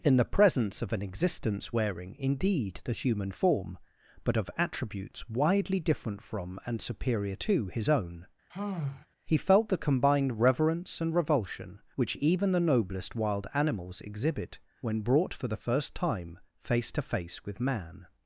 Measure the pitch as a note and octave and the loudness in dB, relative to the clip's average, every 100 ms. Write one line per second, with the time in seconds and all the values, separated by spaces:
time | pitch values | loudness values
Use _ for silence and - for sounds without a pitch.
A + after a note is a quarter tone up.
0 | D3+ C3 A2+ - G3+ - G#2+ - G#2+ G#2+ | 6 4 4 6 6 6 0 -2 -2 -4
1 | F#2+ F#2 F3 - A2+ G2+ - A2+ G#2+ F2+ | -4 0 0 2 0 -2 -2 0 0 -2
2 | F2+ - C3+ C3+ G3 F3+ G2+ - - A2+ | -10 -4 -2 0 0 0 -2 -6 -6 -2
3 | C3 G#2 G2 - F#3 B2 F#2 F2+ - _ | 0 0 -2 2 2 2 -2 -12 -16 _
4 | _ - - A2+ G2 - F3 - A2+ G2 | _ -4 0 0 -2 -2 -4 -2 -6 -6
5 | G2 - - A2+ D3+ G3+ F#3+ F#3 D#3+ D3 | -8 -8 -6 0 2 2 0 0 0 0
6 | A2+ G2+ - G#2 F2+ F#2 - A#2 - A2+ | -2 -8 -6 -6 -6 -8 -6 -4 -4 -2
7 | B2+ A2 G2+ F#2+ - F#3 F#2+ A#2 A2 C#3+ | -2 0 -2 -4 0 0 0 -2 2 2
8 | F2 E2+ F2 _ _ F#3+ G#3 F3+ C#3+ C#3 | 0 -10 -16 _ _ -6 -4 -2 -4 -6
9 | - _ - D3+ - G3 A3 F#3 - C3 | -20 _ -2 0 6 4 4 -2 2 2
10 | C#3 C#3+ C#3 A2 B2 C3 D#3 E3+ F3 - | 4 4 0 4 4 6 0 0 -6 -4
11 | E3 E3 D#3 C#3 F#2+ - G2 F#2 - - | 0 0 2 0 0 -8 -12 -14 -10 -2
12 | A#2+ - D3 F3+ G3 F3+ E3+ B2+ F#2 F#2+ | -2 2 2 2 2 2 4 4 2 -4
13 | - A#2 G#2+ G2+ - C#3 D3+ G#2 F2+ F2+ | -4 -2 0 0 -2 -2 0 -2 -6 -10
14 | - G#2 C#3+ C#3 F#2 - _ _ A#2 A2 | -10 -2 -2 -2 -8 -10 _ _ -4 -2
15 | G#2 C#3 F3+ - A#2+ G#2 - B2+ - - | 2 2 2 -4 -4 -4 0 0 -2 -2
16 | F3 G2+ E2+ E2 - _ - A#2+ A#2 - | -2 -2 -6 -14 -20 _ -2 0 0 -4
17 | - G#2 E2+ - - F#2+ C3 A#2+ E2 E2+ | -2 -4 -4 -8 -8 -4 -2 -2 -6 -14
18 | F2+ _ | -18 _